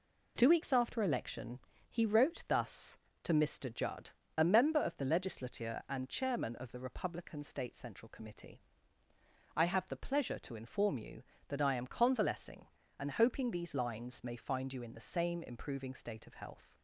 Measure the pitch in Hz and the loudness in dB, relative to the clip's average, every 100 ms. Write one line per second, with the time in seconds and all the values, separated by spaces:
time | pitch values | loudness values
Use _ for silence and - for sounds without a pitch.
0 | _ _ _ - 269 339 - 254 233 - | _ _ _ 4 6 6 6 2 2 0
1 | 196 131 - - 113 127 - _ - - | 0 0 -2 -8 -8 -10 -14 _ -6 0
2 | 220 214 285 339 - 131 117 - - - | 4 6 6 2 2 2 2 -2 -2 -6
3 | _ _ - 156 151 - 123 - 120 85 | _ _ 2 4 4 0 -4 -2 -4 -4
4 | - _ _ - 160 214 285 302 196 - | -12 _ _ 0 4 6 6 2 0 -2
5 | 135 170 190 - 123 - 113 113 - 135 | 0 2 0 -6 -8 -4 -4 -6 -4 -6
6 | 131 - 262 156 120 117 131 123 127 - | -4 -2 -2 0 -2 -4 -8 -6 -8 -4
7 | 180 170 - 147 143 - 127 - 120 95 | -4 -4 -8 -8 -6 -4 -4 -6 -8 -10
8 | 113 - 107 - 98 95 _ _ _ _ | -14 -12 -12 -10 -14 -16 _ _ _ _
9 | _ _ _ _ _ - 175 185 - 131 | _ _ _ _ _ 0 2 2 -2 -6
10 | - 285 - 107 - 113 117 - 208 135 | 0 0 2 -4 -6 -8 -6 0 2 2
11 | 117 113 - _ _ 139 143 127 127 - | -4 -10 -14 _ _ 0 2 2 -2 2
12 | 247 247 160 107 - - - _ _ - | 4 4 2 0 -8 -10 -18 _ _ -6
13 | 143 - 240 254 247 175 170 139 123 113 | -4 4 4 4 -2 -2 -2 0 0 -2
14 | 123 - 123 120 - 131 131 127 120 110 | -6 -6 -6 -6 -2 -2 -2 -4 -6 -6
15 | - 175 175 170 - 120 - 139 131 131 | -2 0 0 -2 -6 -6 -4 -4 -4 -6
16 | - 113 - - 104 104 - _ | -6 -8 -12 -10 -10 -10 -20 _